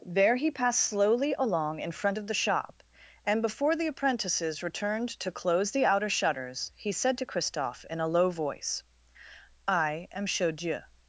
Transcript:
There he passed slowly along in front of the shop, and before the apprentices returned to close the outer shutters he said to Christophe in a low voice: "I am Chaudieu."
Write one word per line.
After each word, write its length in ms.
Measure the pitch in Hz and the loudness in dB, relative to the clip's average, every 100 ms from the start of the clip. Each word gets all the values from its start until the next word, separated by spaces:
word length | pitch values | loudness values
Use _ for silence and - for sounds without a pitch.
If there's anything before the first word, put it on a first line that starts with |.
There 320 | - 175 196 | 0 4 4
he 140 | 247 302 | 4 0
passed 320 | 285 247 240 | 2 0 2
slowly 540 | - 202 202 240 285 - | 0 4 4 4 2 0
along 440 | 247 170 151 156 | 0 2 0 -2
in 100 | 165 | -6
front 260 | - 202 196 | -2 -2 -2
of 80 | |
the 80 | 208 | -4
shop, 480 | 208 214 165 - - - - - - - | -2 2 0 -2 -16 -20 -20 -20 -6 0
and 160 | 220 | 2
before 340 | 220 - 285 320 | 0 0 2 2
the 120 | 320 | 0
apprentices 760 | 285 277 240 185 - 160 151 | 0 0 0 -2 -2 -2 -4
returned 460 | 175 - 208 214 240 - | -6 -4 -2 -2 -4 -6
to 120 | 185 | -8
close 400 | - 185 175 202 | -2 2 2 2
the 120 | 277 | 2
outer 240 | 233 202 208 | 2 2 0
shutters 640 | - 180 135 127 131 - | 0 0 0 -6 -8 -10
he 200 | - 214 | -6 -4
said 240 | - 254 254 | 0 0 0
to 80 | 254 | -4
Christophe 580 | 180 - 156 131 127 - | -4 -2 -2 -4 -6 -8
in 100 | 160 | -2
a 80 | 160 | 2
low 220 | 170 185 | 4 4
voice: 540 | 165 147 - - - - _ _ - - - - - - | 2 -4 -4 -6 -8 -10 _ _ -20 -20 -20 -20 -8 0
"I 400 | 185 156 156 180 | 2 2 -2 -6
am 140 | 196 202 | -6 -4
Chaudieu." 580 | - 175 160 170 143 - - | 0 0 0 -4 -4 -6 -20